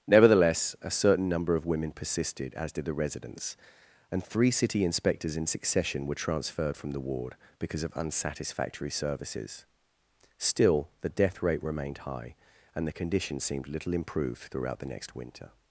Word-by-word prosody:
Nevertheless, 105 -6 +8
a - - -8
certain 95 -2 +5
number 85 0 +1
of 80 - -2
women 80 -2 -1
persisted, 65 -2 -2
as - - -5
did - - -6
the 80 - -2
residents, 75 -1 -5 0.6
and 95 -1 -2
three 120 +6 +3
city 120 -4 +3
inspectors 85 -2 +1
in 80 - -3
succession 70 -3 +1
were 70 - -3
transferred 80 -5 -2
from 70 - -8
the 70 - -5
ward 65 -2 -6 0.2
because 80 0 -4
of 80 -3 -5
unsatisfactory 75 -2 -3
services. 75 -2 -4 0.7
Still 75 +2 +5
the - - -3
death 100 -3 +1
rate 85 -3 +1
remained 75 -3 -5
high - - -10 0.4
and 80 0 -3
the 75 - -5
condition 85 -5 -2
seemed 70 0 -2
little 80 +4 -5
improved 80 -7 -4
throughout 65 -1 -5
the - - -9
next 65 -1 -9
winter. - - -13
80 Hz, 160 wpm, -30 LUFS, 70-85 Hz, 0.7 s, Nevertheless